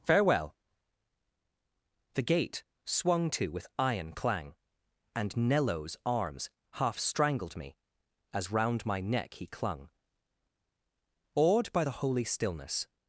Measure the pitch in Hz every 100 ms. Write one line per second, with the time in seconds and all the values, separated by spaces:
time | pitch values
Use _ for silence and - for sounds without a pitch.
0 | - 175 196 104 76 _ _ _ _ _
1 | _ _ _ _ _ _ _ _ _ _
2 | _ - 123 170 117 - _ _ - -
3 | 180 170 165 - 90 87 - - 131 107
4 | 82 - 123 98 71 - _ _ _ _
5 | _ 113 104 117 117 147 131 82 78 -
6 | 120 120 87 67 - _ _ - 127 -
7 | - - 147 135 87 - 69 - _ _
8 | _ _ _ 104 92 110 113 117 110 95
9 | 98 120 - - 90 - 107 73 69 _
10 | _ _ _ _ _ _ _ _ _ _
11 | _ _ _ - 160 220 226 180 147 -
12 | 135 127 117 - 107 80 69 - - _